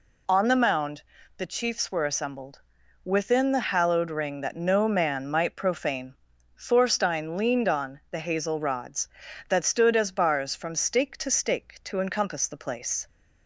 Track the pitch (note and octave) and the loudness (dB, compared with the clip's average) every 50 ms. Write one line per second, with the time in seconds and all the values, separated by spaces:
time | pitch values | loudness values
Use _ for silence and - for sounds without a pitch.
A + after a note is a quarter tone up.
0 | _ _ _ _ _ - F#3 F#3+ G#3 A#3+ B3+ B3+ B3 G#3+ F3+ D#3 D3 D3 D3 D3 | _ _ _ _ _ 2 4 4 6 4 4 4 4 4 4 2 0 -2 -6 -10
1 | _ _ - - - _ - - F#3+ - - - A#3 A#3 A3+ - - - G3 E3+ | _ _ -20 -20 -20 _ -8 -8 -8 -6 -6 -4 -4 -4 -4 -4 -6 -4 -2 0
2 | D3+ D3 C#3+ - D3+ C#3+ C#3 C3+ C3 C#3 C#3+ - _ _ _ _ _ _ _ _ | 0 0 -2 -4 -4 -6 -8 -10 -14 -16 -18 -20 _ _ _ _ _ _ _ _
3 | _ F#3 F#3+ G3+ G3 - A#3+ B3+ C4+ C4+ C4+ C4 - - G3+ F3+ E3+ F3 E3+ E3+ | _ 0 0 0 2 2 2 4 4 4 2 0 0 0 2 2 4 4 4 2
4 | E3+ E3 D#3 D3+ D3+ C#3+ C#3+ C#3 C#3 - - E3 E3+ F3+ F#3+ G3+ G#3+ A3 G#3 F3+ | 0 0 -2 -4 -4 -4 -4 -6 -6 -6 -6 -2 0 2 2 2 2 2 2 2
5 | E3 D3+ C#3 C3+ C3+ C#3+ D3+ D#3+ E3+ E3 _ - - F#3+ E3+ - - D3+ C3+ C3 | 2 2 0 -2 -4 -2 0 0 0 0 _ -2 -2 -2 -2 0 -2 -4 -4 -4
6 | B2+ C3 C3 _ _ _ _ _ _ _ _ - - - A#3+ A#3+ B3 A#3+ - - | -8 -12 -16 _ _ _ _ _ _ _ _ -20 -2 2 4 4 4 4 2 0
7 | G3+ F3+ E3 D#3 D#3 D#3+ E3 F#3+ A3 A#3+ B3 B3 A#3 F#3+ D#3 C#3+ C3+ C3 C#3 - | 2 0 0 0 -2 -4 -4 0 0 2 2 2 2 2 0 0 -2 -6 -8 -16
8 | _ _ - D#3+ D3+ F3 E3 D#3+ D#3 E3 D#3 D#3 D3+ C#3+ C3 B2 A#2+ C3 C#3+ - | _ _ -8 -8 -4 -2 -2 -2 -2 -2 -4 -2 0 -2 -2 -2 -6 -8 -8 -8
9 | - - _ - - - - - - - F#3+ F3+ - - - - A3+ A#3 A3+ A3+ | -8 -8 _ -20 -18 -18 -18 -18 -4 0 0 0 0 0 2 4 4 4 6 4
10 | G#3+ F#3+ F#3 - F3 D#3+ D3+ C#3 C3+ C#3 - - - E3 E3 - - - - A#3+ | 0 0 0 2 2 2 2 0 -2 -4 -8 -8 -8 -6 -4 -4 -4 0 2 0
11 | C#4+ C#4+ - - - C#4 - - - - F#3 A#2+ _ - - - _ - - F#3+ | 0 0 -6 -8 -4 -2 -2 -2 0 0 -2 -2 _ -14 -20 -18 _ -4 -2 -2
12 | F#3+ F#3+ - G#3 G#3 F#3+ - - - - D3+ D3 - C#3+ B2 A#2 B2+ - - - | -2 -2 0 -2 -2 -2 -2 -6 -6 -6 -6 -10 -8 -8 -8 -6 -6 -6 -6 -6
13 | - - _ _ _ _ _ _ _ | -8 -12 _ _ _ _ _ _ _